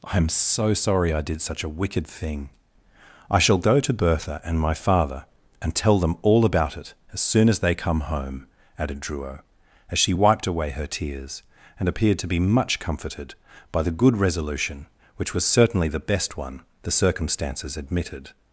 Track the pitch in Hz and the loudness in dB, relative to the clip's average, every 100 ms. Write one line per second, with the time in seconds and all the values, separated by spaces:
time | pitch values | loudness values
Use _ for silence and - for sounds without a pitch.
0 | - 92 80 - - - 107 104 - 95 | 0 0 2 0 -2 0 0 0 2 2
1 | 85 78 76 80 - - 80 78 95 - | 2 0 -2 -6 -6 -6 -8 -4 -2 -2
2 | 78 - 80 73 69 _ _ _ _ _ | -6 -8 -6 -6 -10 _ _ _ _ _
3 | - - - 98 - 95 107 139 139 110 | -20 -20 0 2 4 4 4 4 2 2
4 | 85 78 - 78 85 82 78 80 - 92 | 2 2 -2 -10 -2 0 0 0 2 2
5 | 73 67 - _ _ _ 80 - 110 101 | 2 -4 -14 _ _ _ -4 0 4 4
6 | 85 85 107 113 110 85 76 - - - | 2 2 4 4 4 2 -2 -6 -16 -20
7 | _ - - 110 113 101 87 85 90 80 | _ -8 0 4 4 4 0 0 0 -2
8 | 69 76 67 67 - _ _ - 73 71 | -2 -6 -6 -10 -14 _ _ -8 -8 -6
9 | 71 73 67 69 _ _ _ _ - 87 | -8 -8 -8 -12 _ _ _ _ -6 -2
10 | - 90 104 110 - 82 76 67 73 - | 0 4 4 4 0 -2 -4 -4 -6 -6
11 | 78 69 69 - _ _ - - 90 - | -6 -8 -12 -16 _ _ -20 -4 -2 2
12 | 107 95 87 85 92 120 - - - 73 | 2 2 0 0 4 2 0 -4 -4 -6
13 | - - 69 - _ - _ 82 80 82 | -6 -10 -12 -16 _ -20 _ -2 0 4
14 | 127 113 95 82 76 71 - 71 71 _ | 4 4 0 0 -4 -4 -6 -8 -16 _
15 | _ - - 87 - - 117 95 80 76 | _ -8 -4 -2 0 4 4 4 0 -2
16 | - 98 - - 65 65 _ _ 87 - | -2 -2 -2 -8 -10 -12 _ _ -4 2
17 | 95 - 80 - 71 69 73 78 69 87 | 2 2 -4 -4 -4 -6 -8 -10 -4 -4
18 | 82 71 67 _ _ | -2 -10 -14 _ _